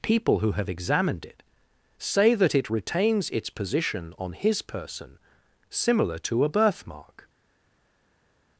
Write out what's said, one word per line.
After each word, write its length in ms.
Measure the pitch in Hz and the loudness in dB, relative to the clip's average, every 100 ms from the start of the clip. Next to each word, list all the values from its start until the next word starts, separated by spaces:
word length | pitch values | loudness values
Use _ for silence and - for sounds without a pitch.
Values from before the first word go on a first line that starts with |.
People 380 | - 226 190 98 | 2 2 4 2
who 140 | 107 | 2
have 140 | 95 95 | 0 -4
examined 580 | 87 90 151 185 85 | -6 -2 0 0 -4
it 200 | - - _ _ _ _ _ _ | -10 -20 _ _ _ _ _ _
say 380 | - 196 214 | -2 4 4
that 180 | 220 180 | 6 4
it 180 | 139 - | 2 0
retains 600 | 110 - 170 220 220 180 | -2 -2 0 2 2 0
its 200 | 113 - | -4 -4
position 640 | - 98 139 160 98 82 - | -8 -2 -2 -2 -6 -8 -8
on 160 | 90 | -8
his 280 | 87 214 214 | -2 0 0
person 560 | - 98 78 - 64 67 _ _ _ _ _ | -6 -10 -10 -12 -14 -18 _ _ _ _ _
similar 480 | - - 233 95 82 | -4 0 2 2 -2
to 240 | - 117 | -2 0
a 60 | 147 | 2
birthmark. 760 | 202 220 - - 76 - - _ _ _ _ _ _ _ _ _ _ _ _ _ | 4 2 2 -12 -14 -16 -20 _ _ _ _ _ _ _ _ _ _ _ _ _